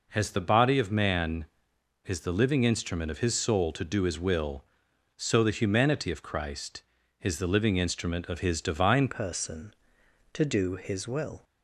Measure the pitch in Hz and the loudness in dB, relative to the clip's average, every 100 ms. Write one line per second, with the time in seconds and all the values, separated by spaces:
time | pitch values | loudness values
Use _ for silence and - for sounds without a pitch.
0 | _ 107 98 98 85 110 123 139 98 107 | _ -2 -2 -2 4 6 6 2 0 2
1 | 101 90 80 80 80 _ _ _ _ _ | 2 2 0 -4 -8 _ _ _ _ _
2 | - 92 - 87 131 143 120 110 - 87 | -8 -4 -2 2 2 4 2 2 -2 -4
3 | 80 78 120 - - 104 82 - 82 101 | -4 -2 -2 0 2 2 0 -2 -2 0
4 | 90 80 90 87 76 69 _ _ _ _ | 0 0 0 0 -2 -8 _ _ _ _
5 | _ _ - 117 110 98 107 107 143 143 | _ _ 0 2 2 2 2 4 4 2
6 | 92 80 - - 73 71 - - _ _ | -2 -6 -6 -6 -6 -8 -12 -14 _ _
7 | _ _ 101 82 90 104 110 92 87 - | _ _ -2 -2 2 2 2 2 0 -2
8 | 87 85 87 87 92 80 - 82 92 131 | -4 -4 -6 -2 -2 -2 -4 2 4 4
9 | 131 - 98 - - 80 104 _ _ _ | 2 -2 -6 -6 -8 -10 -14 _ _ _
10 | _ _ _ - 151 117 92 95 - 95 | _ _ _ -4 0 2 0 -4 -6 -6
11 | 117 135 139 82 _ _ | -4 -6 -8 -12 _ _